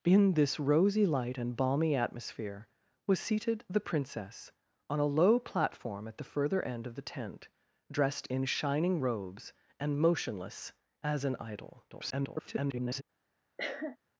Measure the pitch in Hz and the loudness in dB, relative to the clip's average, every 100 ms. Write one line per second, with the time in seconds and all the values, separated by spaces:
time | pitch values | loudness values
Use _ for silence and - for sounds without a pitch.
0 | - 190 196 156 143 - 139 151 202 202 | 8 8 8 4 2 2 2 4 4 4
1 | 196 139 120 127 120 120 131 139 160 139 | 2 2 -2 -2 -4 0 2 2 2 2
2 | 120 120 - - 104 101 107 _ _ _ | 0 -4 -10 -8 -8 -8 -14 _ _ _
3 | - 190 - 214 - 220 - 196 - 160 | 0 0 2 0 0 -4 -2 -4 0 -2
4 | 135 113 98 - - _ _ _ - 147 | -2 -6 -8 -14 -20 _ _ _ -4 0
5 | 147 143 185 240 - 185 151 - 120 101 | 2 6 6 4 2 0 0 -2 -6 -6
6 | 110 - 120 143 143 190 - 120 117 117 | -8 -10 -6 -2 0 0 -2 -6 -6 -10
7 | - 147 107 82 - _ _ _ _ 147 | -10 -8 -8 -10 -18 _ _ _ _ 2
8 | 139 - - 131 131 - 143 147 175 175 | 2 0 -4 -2 0 -2 0 2 2 2
9 | 131 110 95 98 - _ _ _ 147 143 | 0 -2 -6 -10 -16 _ _ _ -4 2
10 | 165 170 - 101 92 - - _ _ _ | 4 2 -2 -6 -8 -10 -16 _ _ _
11 | 147 147 135 131 113 107 - - _ - | -4 -2 -2 -4 -6 -10 -12 -18 _ -12
12 | - 135 139 - - - 139 127 123 - | -6 -4 -2 -4 -6 -2 -2 -2 -4 -4
13 | - _ _ _ _ - - - 294 - | -10 _ _ _ _ -10 -8 -6 -8 -10
14 | _ | _